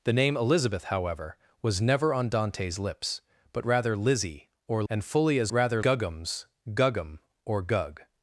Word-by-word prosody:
The 120 - +2
name 135 +4 +4
Elizabeth, 120 - +2
however, 85 -5 -4 0.2
was 110 -4 0
never 140 +6 +4
on 125 -2 0
Dante's 105 -5 -2
lips; 100 0 -3 0.3
but - - -4
rather 120 -2 +3
Lizzie 100 - 0 0.2
or 110 -2 0
And 105 -2 -2
fully 155 -3 +3
as 110 -2 0
rather 120 -2 +3
Guggums, 90 -10 0 0.3
Guggum, 105 - +1 0.3
or 105 -3 -2
Gug. 90 - -2
110 Hz, 155 wpm, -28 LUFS, 95-125 Hz, 0.3 s, name